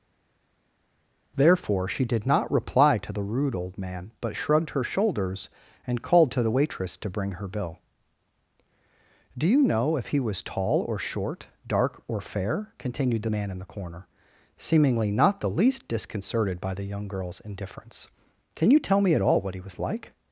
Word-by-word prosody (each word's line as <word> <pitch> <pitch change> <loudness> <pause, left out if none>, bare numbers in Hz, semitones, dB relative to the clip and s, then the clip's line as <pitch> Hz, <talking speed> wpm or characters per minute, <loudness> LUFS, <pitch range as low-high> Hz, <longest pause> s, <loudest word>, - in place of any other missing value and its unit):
Therefore 135 - +4
she 130 - 0
did 115 -3 -1
not 140 +1 +2
reply 140 0 +4
to 105 +1 -8
the 100 0 -3
rude 130 +5 -1
old 90 +1 -5
man, 90 +1 -7
but 115 -3 -4
shrugged 155 +1 +2
her 135 - -1
shoulders, 100 - -1 0.4
and 120 -1 -2
called 170 -6 +6
to 125 -2 +1
the 110 - +1
waitress 125 - 0
to 105 - -6
bring 100 +1 -4
her 100 +2 -7
bill. 90 -4 -6 1.6
"Do 155 - +1
you 260 +9 +5
know 155 - +3
if 125 - -5
he 145 - +1
was 105 -6 -2
tall 95 0 0
or - - -3
short, - - -4 0.2
dark - - 0
or - - -3
fair?" 115 - -4
continued 125 -4 -1
the 115 - -2
man 105 -2 -2
in 95 - -7
the 95 - -10
corner, 90 -1 -11 0.5
seemingly 130 -9 +3
not 200 - +3
the - - 0
least 255 +10 +2
disconcerted 105 -3 -1
by 95 0 -3
the 100 +1 -6
young 100 0 -6
girl's 95 -2 -5
indifference. 100 -2 -8 0.5
"Can 165 - +2
you 290 +4 +9
tell 200 -8 +2
me 185 -5 +4
at - - +2
all - - +4
what 95 -1 -6
he 95 - -8
was 95 -1 -10
like?" 225 +3 -5
110 Hz, 180 wpm, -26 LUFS, 95-145 Hz, 1.6 s, you